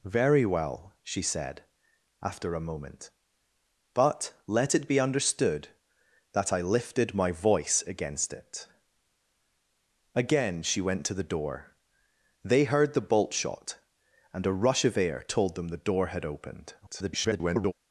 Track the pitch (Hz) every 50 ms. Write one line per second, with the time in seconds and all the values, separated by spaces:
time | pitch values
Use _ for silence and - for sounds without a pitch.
0 | - 95 98 117 123 139 151 143 123 98 90 82 78 71 64 - - - _ _
1 | _ - - 101 87 - - 85 71 65 69 - - _ _ _ _ _ _ _
2 | _ _ _ _ - 101 - - - 90 85 82 80 82 80 76 71 69 - -
3 | - - _ _ _ _ _ _ _ _ _ _ _ _ _ _ _ _ _ 123
4 | 131 147 - - - - - _ _ - 104 113 131 131 - 160 139 - 139 135
5 | 131 135 131 143 - - - - 139 101 78 73 - - _ _ _ _ _ _
6 | _ _ _ _ _ _ - 101 98 - 95 90 87 90 107 120 - - - 131
7 | 117 - 98 98 92 90 87 82 90 110 104 82 73 - - - - 87 95 -
8 | 85 73 73 - - - 73 - - _ - - - - _ _ _ _ _ _
9 | _ _ _ _ _ _ _ _ _ _ _ _ _ _ _ _ _ _ _ _
10 | _ _ _ 123 123 - 151 143 127 101 87 82 80 - - 101 90 92 95 95
11 | - - 101 92 90 - 90 80 76 73 65 62 - - _ _ _ _ _ _
12 | _ _ _ _ _ _ _ _ - 98 123 139 147 113 143 147 147 143 139 139
13 | 104 - 113 107 98 - - - - - - - - - - - _ _ _ _
14 | _ _ _ _ _ _ - 95 92 98 95 95 107 127 131 - - 127 101 107
15 | 92 85 71 60 - - - 117 101 92 87 92 85 85 85 80 _ 104 95 95
16 | 92 87 - 87 78 76 73 71 - - - - 73 - - _ - - - -
17 | 95 95 - - - 113 107 90 85 85 87 110 98 101 - _ _ _